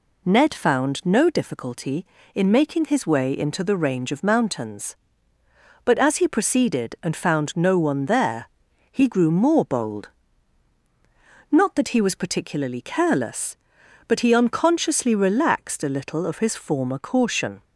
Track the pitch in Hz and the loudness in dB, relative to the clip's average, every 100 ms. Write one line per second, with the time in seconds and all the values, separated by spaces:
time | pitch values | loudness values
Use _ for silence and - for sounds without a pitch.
0 | _ _ 185 214 302 - 165 131 135 139 | _ _ 2 4 2 0 0 0 0 -2
1 | 175 214 339 185 - - 127 120 - 143 | 0 2 2 0 -6 -10 -10 -8 -6 -6
2 | - _ _ - 190 226 302 330 311 285 | -8 _ _ 0 4 4 2 -2 0 -2
3 | - 147 131 139 147 147 185 196 147 127 | 2 0 0 -2 -4 -2 -2 0 0 -2
4 | 127 139 196 226 226 - 113 101 - - | -6 -4 0 2 0 -4 -10 -10 -14 -14
5 | _ _ _ _ _ _ _ _ - 240 | _ _ _ _ _ _ _ _ 0 2
6 | - - 349 - - 254 240 143 113 - | 2 2 0 0 0 0 0 -2 -6 -6
7 | 165 - 180 160 147 170 180 185 151 139 | -6 -2 0 0 0 0 2 2 0 -2
8 | 135 247 170 113 - _ _ _ _ - | 0 0 0 -4 -12 _ _ _ _ 0
9 | 269 185 160 170 262 320 160 127 110 104 | 2 4 2 4 4 2 2 -2 -2 -8
10 | - _ _ _ _ _ _ _ _ _ | -12 _ _ _ _ _ _ _ _ _
11 | _ _ _ - _ 302 381 - 240 240 | _ _ _ -20 _ 2 4 0 0 0
12 | 196 - - - - 151 135 123 - - | 0 -2 -4 -6 -4 -6 -4 -6 -6 -2
13 | 339 151 107 - - - _ _ - - | 2 2 -2 -6 -10 -12 _ _ -20 -20
14 | - 226 240 233 240 - 330 339 - - | -4 0 4 4 4 2 2 2 0 -2
15 | 247 214 190 220 320 - - - 143 135 | 0 2 2 2 2 0 -4 -6 -4 -4
16 | - 156 175 156 220 - - 143 127 135 | -6 -6 -4 -2 -4 -4 -4 -4 -2 -6
17 | - 254 240 - 113 98 _ | -2 0 0 -2 -6 -8 _